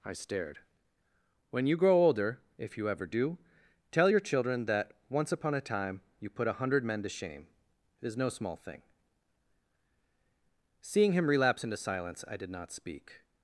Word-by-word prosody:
I - - -8
stared. - - -6 0.9
"When 125 +2 0
you 160 +4 +3
grow 190 +1 +7
older, 115 - +4 0.2
if - - -10
you 105 -1 -2
ever 100 -2 -4
do, 130 - -1 0.5
tell 175 +4 +6
your 205 +1 +6
children 125 - -1
that 105 -1 -1 0.2
once 150 +4 -1
upon 160 -3 -1
a 140 - -1
time 95 -6 -5 0.2
you 105 - -10
put 115 +4 -3
a 110 - +1
hundred 130 +1 +1
men 110 -2 -3
to 100 - -5
shame. 80 -8 -10 0.5
It - - -6
is 115 0 -7
no 130 -1 +1
small - - -7
thing." - - -15 2.0
Seeing 205 -1 +4
him 175 -3 +3
relapse 130 -4 +4
into 110 -3 -4
silence, 90 -2 -6
I - - -8
did 95 - -10
not 90 -2 -11
speak. - - -13
125 Hz, 175 wpm, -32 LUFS, 105-150 Hz, 2.0 s, grow